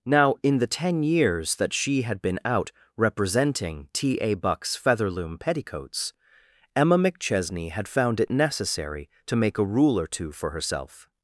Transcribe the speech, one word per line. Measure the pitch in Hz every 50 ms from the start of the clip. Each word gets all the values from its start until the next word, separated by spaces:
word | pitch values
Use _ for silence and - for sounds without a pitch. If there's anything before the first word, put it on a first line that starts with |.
| _
Now, | 127 143 147 143 139 - -
in | - 139 143
the | 131 120
ten | 113 - - 160 180 175 160 151
years | 151 165 170 143 101 85 82 80 - -
that | - 98 92 -
she | - - 135 139 135
had | 117 120 104 95
been | - 95 92 92 _
out | 120 123 101 78 - _ _ _ _ _
representing | - 113 110 - - 101 92 95 123 139 147 131 - 98 82 78 73 71 - -
T | - - 135 127 -
A | - 110 104
Buck's | 90 - 95 82 - - - -
Featherloom | - - 135 120 107 110 98 87 92 85 80 82 82
Petticoats | - 160 170 156 - - - 76 67 69 - - - - _ _ _ _ _ _ _ _ _ _ _ _ _
Emma | 131 147 165 175
McChesney | 180 180 185 180 _ - - 110 95 87 80 92 85 82 82
had | 80 107 101
found | - - 139 127 120 113 104
it | 110 -
necessary | 123 135 151 151 - - 101 - - - 76 73 76 73 73 _ _ _ _
to | - -
make | 117 107 107 -
a | - 104
rule | 98 104 127 151 151 120 92
or | 80
two | - - - 85 78
for | 73 - - 78
herself. | 73 80 76 - - 69 67 - - - - _ _ _